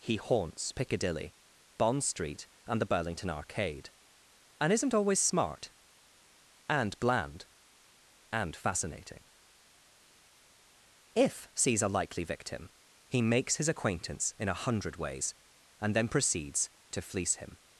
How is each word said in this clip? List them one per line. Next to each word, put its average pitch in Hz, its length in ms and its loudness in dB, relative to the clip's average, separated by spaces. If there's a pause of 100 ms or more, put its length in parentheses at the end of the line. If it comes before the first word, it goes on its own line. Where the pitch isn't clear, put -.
He 117 120 2
haunts 101 560 0
Piccadilly, 90 640 -2 (420)
Bond 123 280 2
Street - 420 -4 (220)
and 110 120 0
the 98 60 2
Burlington 85 420 0
Arcade, 76 600 -6 (720)
and 160 120 4
isn't 240 220 2
always 202 240 4
smart, 101 540 0 (960)
and 127 320 2
bland, 95 460 0 (840)
and 101 240 -2
fascinating. - 680 -4 (1900)
If - 400 2
sees 110 260 4
a 104 60 4
likely 92 360 0
victim - 460 -8 (380)
he 123 140 2
makes 117 340 4
his 156 140 0
acquaintance - 680 -2
in 101 120 0
a 90 40 0
hundred 92 440 -2
ways, 69 360 -4 (460)
and 107 160 0
then 113 140 4
proceeds - 600 0 (220)
to 92 100 -4
fleece - 340 -2
him. - 220 -14 (220)